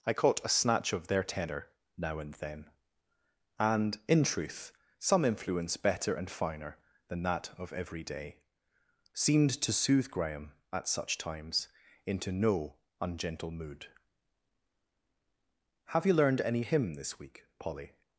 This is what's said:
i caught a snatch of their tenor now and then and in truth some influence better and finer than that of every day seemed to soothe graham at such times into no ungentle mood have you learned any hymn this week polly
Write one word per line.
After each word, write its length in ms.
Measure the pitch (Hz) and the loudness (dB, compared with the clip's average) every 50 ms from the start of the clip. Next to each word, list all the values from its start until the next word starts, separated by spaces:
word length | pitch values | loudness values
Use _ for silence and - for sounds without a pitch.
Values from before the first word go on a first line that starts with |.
| _ | _
i 80 | 120 113 | -2 0
caught 300 | - - 143 117 - - | 4 4 4 4 4 0
a 60 | - | 0
snatch 440 | - - - 120 113 - - - - | 0 2 4 4 2 2 2 0 -2
of 140 | 90 80 | -2 0
their 160 | - 98 98 95 | 2 2 2 2
tenor 440 | - - 98 85 78 76 71 - _ _ _ _ _ _ | 0 -4 -4 -4 -4 -6 -8 -8 _ _ _ _ _ _
now 220 | - 87 80 78 78 | -6 -4 -4 -4 -6
and 140 | 76 73 73 | -8 -10 -10
then 360 | - 78 76 76 76 76 - _ _ _ _ _ _ _ _ _ _ _ _ _ _ _ _ _ - | -8 -8 -8 -8 -10 -14 -18 _ _ _ _ _ _ _ _ _ _ _ _ _ _ _ _ _ 0
and 400 | 107 110 110 107 107 104 101 - _ | 2 2 2 2 0 0 -2 -6 _
in 160 | - 165 160 143 | 4 4 4 4
truth 500 | - - - 78 - - - - - _ _ _ _ _ | 4 0 -2 -4 -4 -8 -12 -14 -16 _ _ _ _ _
some 260 | _ - - 202 180 156 | _ 2 2 4 4 4
influence 540 | 123 107 - - - 92 87 85 85 - | 2 0 0 -2 -2 -2 -2 -2 -2 -6
better 380 | - - 101 92 - - 104 - | 0 2 2 2 2 -2 -2 -2
and 160 | - 90 90 | -2 -4 -8
finer 480 | - - 92 82 78 76 76 76 - _ _ _ _ _ _ _ | -4 -2 -2 -2 -2 -6 -10 -12 -12 _ _ _ _ _ _ _
than 140 | 90 87 87 | -6 -2 0
that 280 | 92 87 78 - - - - | 0 -2 -2 -4 -10 -12 -12
of 140 | 92 - | -12 -8
every 320 | - 90 87 - 90 82 76 | -6 -8 -6 -6 -8 -10 -8
day 360 | - 73 69 73 76 - _ _ _ _ _ _ _ _ _ _ _ _ _ _ _ | -8 -8 -8 -8 -10 -14 _ _ _ _ _ _ _ _ _ _ _ _ _ _ _
seemed 380 | _ - - 147 147 151 151 139 120 - | _ -2 2 4 6 6 6 4 2 0
to 100 | - - | -2 0
soothe 380 | 107 - - - 139 135 123 - | 0 0 4 4 4 4 2 0
graham 420 | - 92 85 78 76 73 76 71 - _ _ _ | -2 -2 -2 -2 -4 -6 -10 -12 -16 _ _ _
at 160 | - 90 - - | -6 -6 -4 -2
such 300 | - - - - - - | -4 -4 -2 -4 -6 -4
times 500 | - 85 80 78 78 80 - - - - _ _ _ - _ _ _ | -4 -6 -6 -6 -8 -4 -4 -4 -4 -4 _ _ _ -20 _ _ _
into 260 | 98 98 92 - 98 | -4 -4 -2 -2 -4
no 440 | 92 92 107 113 101 85 76 71 - _ _ _ _ _ | 0 2 2 4 2 2 -2 -6 -10 _ _ _ _ _
ungentle 480 | 90 90 87 80 - 85 80 - - 82 | -6 -4 -4 -4 -4 -6 -4 -6 -6 -8
mood 380 | 82 82 80 76 71 - - - _ - _ _ _ _ _ _ _ _ _ _ _ _ _ _ _ _ _ _ _ _ _ _ _ _ _ _ _ _ _ _ _ _ _ _ _ _ _ | -6 -8 -10 -10 -12 -14 -18 -20 _ -20 _ _ _ _ _ _ _ _ _ _ _ _ _ _ _ _ _ _ _ _ _ _ _ _ _ _ _ _ _ _ _ _ _ _ _ _ _
have 200 | - - 170 160 | -2 0 2 4
you 80 | 190 180 | 6 8
learned 260 | 156 147 135 131 127 | 8 8 6 6 4
any 220 | - 117 117 120 | 2 2 0 0
hymn 320 | 120 - 165 151 120 90 76 | 2 2 2 2 2 2 -2
this 240 | 71 69 - - - | -6 -8 -8 -8 -10
week 280 | 76 67 _ - _ _ _ _ | -14 -16 _ -20 _ _ _ _
polly 340 | - 82 76 73 71 - _ _ _ _ _ | -6 -6 -4 -4 -10 -12 _ _ _ _ _